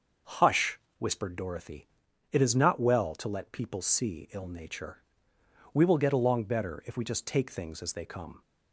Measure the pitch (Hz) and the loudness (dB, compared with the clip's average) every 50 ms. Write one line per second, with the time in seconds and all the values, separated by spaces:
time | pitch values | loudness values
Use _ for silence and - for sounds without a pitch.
0 | _ _ _ _ _ - - - 175 139 104 - - - - _ _ _ _ _ | _ _ _ _ _ -16 2 4 4 6 6 4 0 0 -4 _ _ _ _ _
1 | 120 107 - _ 107 92 87 90 92 92 87 85 - - 78 - - _ _ _ | -4 -4 -2 _ -6 -8 -6 -6 -6 -6 -6 -8 -8 -12 -16 -16 -16 _ _ _
2 | _ _ _ _ _ _ - 143 135 120 110 127 139 175 180 - 120 120 123 120 | _ _ _ _ _ _ 4 4 4 6 6 6 6 6 6 4 4 4 4 4
3 | 101 80 78 - - 110 101 95 92 _ - - 117 - - 95 - - - - | 2 -2 -6 -8 -6 -6 -6 -6 -8 _ -8 -8 -6 -6 -6 -6 -2 -2 0 0
4 | 127 110 85 76 - _ - 98 92 90 87 85 80 80 - - 80 76 - _ | 0 -4 -4 -8 -12 _ -10 -10 -8 -8 -10 -12 -10 -12 -10 -10 -10 -12 -12 _
5 | _ _ _ _ _ _ _ _ _ _ _ _ - - _ 143 165 180 175 147 | _ _ _ _ _ _ _ _ _ _ _ _ -20 -4 _ 4 6 6 6 4
6 | 143 139 139 131 120 123 123 120 107 98 120 113 104 87 78 73 _ - - 127 | 4 2 2 4 4 2 2 2 0 -2 -2 -2 -2 -4 -8 -10 _ -8 -6 -6
7 | 113 - 117 - - - - 139 127 - - - 87 80 80 - 87 - - - | -4 -4 -4 -6 -6 0 0 0 0 0 -6 -8 -8 -8 -10 -8 -8 -8 -8 -8
8 | 85 - - 95 85 - - - _ _ _ _ _ _ | -10 -8 -10 -10 -10 -12 -14 -18 _ _ _ _ _ _